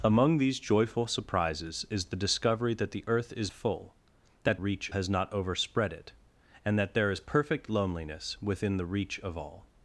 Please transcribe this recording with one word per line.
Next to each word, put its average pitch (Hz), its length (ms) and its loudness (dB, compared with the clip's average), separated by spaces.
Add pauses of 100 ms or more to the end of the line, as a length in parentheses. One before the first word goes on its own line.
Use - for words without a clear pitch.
Among 127 360 6
these 135 200 0
joyful 113 460 2
surprises 82 840 -4
is 98 140 -2
the - 100 -8
discovery 113 580 0
that 107 160 -2
the 101 160 -8
earth 117 280 0
is 104 180 -4
full, 95 460 -4 (480)
that 98 160 2
reach 95 340 -4
has 98 180 -2
not 95 280 0
overspread 92 580 -2
it, - 200 -16 (520)
and 104 140 4
that 98 160 0
there 104 160 4
is 92 100 -2
perfect - 480 0
loneliness 85 720 -2
within 98 380 0
the 87 80 -2
reach 95 340 -4
of 85 160 -8
all. 85 300 -12 (180)